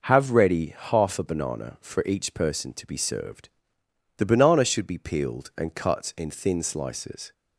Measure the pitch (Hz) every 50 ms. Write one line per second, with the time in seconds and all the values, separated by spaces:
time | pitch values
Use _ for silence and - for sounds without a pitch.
0 | - - 131 135 135 131 120 117 104 90 90 82 80 71 - - - - - 110
1 | 101 95 - - 87 - 80 76 71 62 60 55 55 58 - _ - - - 92
2 | - 95 98 101 - - _ - 87 78 71 - - 65 62 - - - 71 71
3 | - - 58 50 - - - - - _ _ _ _ _ _ _ _ _ _ _
4 | _ _ _ - 107 98 117 120 135 156 175 151 127 - - 113 95 - 90 -
5 | _ - 85 78 71 62 58 65 - - _ - 82 82 _ - - 92 76 -
6 | - - - - 82 76 - - - 98 90 85 80 - - 78 69 65 - -
7 | - - - - - - _ _ _ _ _